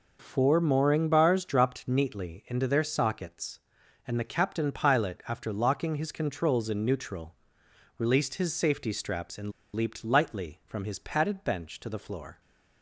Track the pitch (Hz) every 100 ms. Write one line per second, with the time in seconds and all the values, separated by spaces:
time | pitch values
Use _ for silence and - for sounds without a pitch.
0 | _ _ - - 131 165 165 135 143 151
1 | 160 156 160 185 - 135 127 - - 131
2 | 139 101 90 85 - 123 127 143 151 -
3 | 117 - - _ - - _ _ _ _
4 | - 120 113 - 190 - 147 - 147 127
5 | 98 90 - 117 117 101 120 143 165 151
6 | 156 - 156 - 165 123 110 104 110 135
7 | - 90 80 _ _ _ _ _ _ -
8 | 117 131 - - 180 - 160 139 113 101
9 | - 87 87 - 104 - _ 107 113 -
10 | 113 135 160 104 82 - _ 110 101 98
11 | - 151 175 190 - 92 80 - 110 104
12 | - 90 73 - _ _ _ _